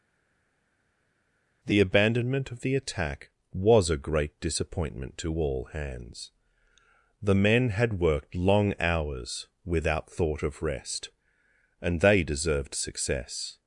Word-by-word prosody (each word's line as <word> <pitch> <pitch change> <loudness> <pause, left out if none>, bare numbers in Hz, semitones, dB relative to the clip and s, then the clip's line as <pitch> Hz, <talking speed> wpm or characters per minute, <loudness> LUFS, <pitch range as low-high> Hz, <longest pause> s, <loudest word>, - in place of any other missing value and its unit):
The 105 - +3
abandonment 115 +7 +3
of 120 - -11
the 130 +2 -1
attack 90 - -4 0.2
was 100 0 +6
a 80 - +1
great 75 +1 -3
disappointment 65 -1 -5
to 80 -2 -4
all 70 -5 -3
hands. 65 -5 -10 0.9
The 100 -1 +3
men 110 +6 +5
had 110 -3 0
worked 75 -2 0
long 100 +3 +3
hours 80 -6 -2 0.2
without 80 -2 -1
thought 75 -2 -2
of - - -4
rest, - - -5 0.7
and 85 -2 -2
they 100 -4 +7
deserved 70 -2 -2
success. - - -4
85 Hz, 115 wpm, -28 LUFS, 75-105 Hz, 0.9 s, they